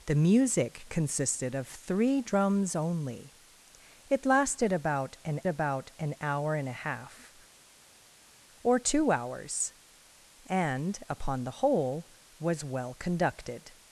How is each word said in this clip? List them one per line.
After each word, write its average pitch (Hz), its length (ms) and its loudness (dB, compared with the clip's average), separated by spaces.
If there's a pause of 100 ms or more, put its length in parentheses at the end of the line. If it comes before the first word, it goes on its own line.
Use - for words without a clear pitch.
The 151 80 2
music 175 720 4
consisted 135 640 -2
of 135 120 -4
three 240 540 0
drums 196 540 2
only; 156 600 -4 (720)
it 269 160 0
lasted 262 480 2
about 143 500 -2
an 147 240 -2
about 143 500 -2
an 151 240 -4
hour 147 340 -2
and 143 120 -2
a 123 60 -6
half, 127 600 -10 (1300)
or 247 180 4
two 285 320 2
hours; - 600 -4 (720)
and, 170 520 -2 (100)
upon 135 360 -4
the 127 60 -6 (120)
whole, 165 480 0 (300)
was 160 240 -2
well 127 300 -6
conducted. 165 800 -2 (200)